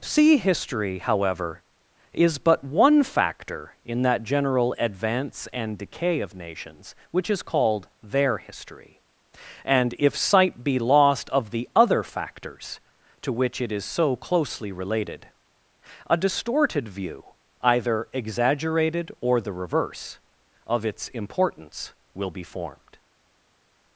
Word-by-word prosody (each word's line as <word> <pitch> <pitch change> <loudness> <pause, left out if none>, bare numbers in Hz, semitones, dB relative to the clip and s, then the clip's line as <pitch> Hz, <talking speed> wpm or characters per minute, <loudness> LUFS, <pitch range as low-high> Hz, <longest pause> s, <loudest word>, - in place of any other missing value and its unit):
Sea 305 0 +6
history, 125 - -1
however, 95 -3 -1 0.5
is 170 -4 +2
but 165 -1 +4
one 250 - +6
factor 270 - -3
in 120 +1 -3
that 125 -2 +2
general 130 -1 +1
advance 115 +5 -3
and 110 -4 -5
decay 165 - -2
of - - -7
nations 80 -4 -13 0.2
which 180 +2 -1
is 205 -4 0
called 105 -3 0
their 135 +5 +1
history; - - -17 0.6
and 125 -3 +3
if 145 -1 +3
sight 185 -10 +4
be 130 -2 +1
lost 140 +2 +4
of 130 -6 -1
the 120 +1 -4
other 230 +1 +6
factors - - -9 0.4
to 140 - -3
which 125 +1 -1
it 120 - -3
is 100 -2 -4
so 155 -6 +1
closely 135 - -2
related, 100 +4 -5 0.8
a 170 - +5
distorted 195 - 0
view, 95 -4 -10 0.3
either 120 -2 +2
exaggerated 160 +8 0
or 125 0 +3
the 105 -3 -7
reverse, 90 -1 -4 0.5
of 120 -1 -1
its 110 -2 -5
importance 110 - -4 0.2
will 95 0 -5
be 90 +2 -10
formed. 85 -4 -11
125 Hz, 125 wpm, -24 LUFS, 105-160 Hz, 0.8 s, Sea